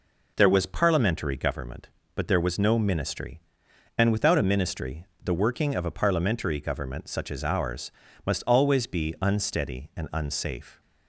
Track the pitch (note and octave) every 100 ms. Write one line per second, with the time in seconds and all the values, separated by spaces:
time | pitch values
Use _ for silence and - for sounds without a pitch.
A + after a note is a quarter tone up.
0 | _ _ _ - - G3 - - E3+ D#3+
1 | G#2+ E2 D2 C2+ C#2+ C#2+ B1 - - _
2 | _ - F2+ F#2 F2 F2 G#2 A#2 G#2 E2+
3 | D2 - C2+ C2+ _ _ _ _ _ -
4 | A#2 A2 D3+ E3+ F#3+ G3+ F#3 - C2 D2
5 | - _ - E2+ A2 A#2+ D3 A2 E2 -
6 | G#2 F2+ F#2 A2+ F#2 D2+ D2+ C#2+ C2 C#2
7 | - - - C#2 D2+ F2+ B1+ A#1+ - _
8 | - - - G#2 - B2 C#3+ C3+ A#2 F2
9 | D#2+ - G2 G2+ - E2 C#2 B1+ C#2+ -
10 | D#2 D#2+ D2+ - D2+ B1 - - _ _